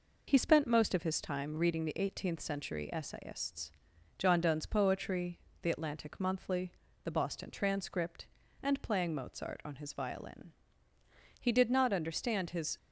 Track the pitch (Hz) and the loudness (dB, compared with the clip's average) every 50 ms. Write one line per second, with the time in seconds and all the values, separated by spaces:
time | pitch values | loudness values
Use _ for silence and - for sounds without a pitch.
0 | _ _ _ _ _ - - 262 - - 311 302 - - 233 233 220 - - 170 | _ _ _ _ _ 4 4 4 8 8 6 6 6 6 4 4 4 4 2 0
1 | - 165 151 - - - 147 139 139 151 151 160 170 170 160 160 160 160 - - | 0 0 -2 -2 -4 -4 -4 -2 -2 -2 0 2 2 2 2 2 -2 -2 0 0
2 | 196 190 - - - 180 170 - - - 147 143 - - - 151 151 - - 160 | -2 -2 -2 -2 -2 -2 -2 -2 -4 -4 -4 -4 -4 -6 -4 -6 -4 -4 -4 -4
3 | 151 - - - - - - - - - - - - - - - _ _ _ - | -4 -6 -10 -10 -10 -10 -8 -8 -8 -8 -8 -10 -12 -12 -12 -20 _ _ _ -20
4 | - - _ - - 185 175 170 165 170 156 156 - - - 214 202 190 190 - | -20 -20 _ 0 4 4 4 6 4 2 2 0 -2 0 2 4 4 4 2 2
5 | - - 185 180 175 175 175 _ - - _ - - 170 - - 160 151 151 151 | 0 -2 -2 -2 -2 -4 -6 _ -18 -20 _ -4 -2 -2 -2 0 -2 -4 -4 -6
6 | - 151 - - 185 185 190 185 - - 185 180 185 180 - - _ - _ _ | -8 -12 -6 -2 -2 -2 -2 -2 -2 -2 -2 -2 -2 -6 -10 -18 _ -20 _ _
7 | _ 170 151 160 131 - - - - 151 - - 208 196 196 196 - - - 185 | _ -4 0 0 -2 -2 -4 -8 -10 -12 -4 -2 0 0 0 -2 -4 -4 -2 -2
8 | 170 175 _ - - - _ _ _ _ _ _ - 277 285 269 - - 220 190 | -2 -2 _ -16 -20 -20 _ _ _ _ _ _ 0 0 0 0 0 0 0 2
9 | 175 170 156 143 123 - - - - - - - - 151 143 139 151 139 - - | 2 0 0 -2 -4 -6 -8 -8 -8 -6 -8 -8 -8 -10 -8 -8 -10 -10 -6 -4
10 | 131 127 - - - - - - - 170 _ _ _ _ _ _ _ _ _ _ | -4 -4 -4 -6 -8 -12 -12 -14 -16 -18 _ _ _ _ _ _ _ _ _ _
11 | _ _ _ - - - - - - 247 214 247 247 220 247 262 262 240 208 175 | _ _ _ -20 -20 -20 -20 -2 -2 2 6 6 6 6 6 2 4 4 2 0
12 | 156 165 160 - - 247 220 202 175 170 - 175 156 - - - _ _ | 0 -2 -6 -4 -2 -2 0 0 -2 -2 -4 -4 -4 -4 -6 -8 _ _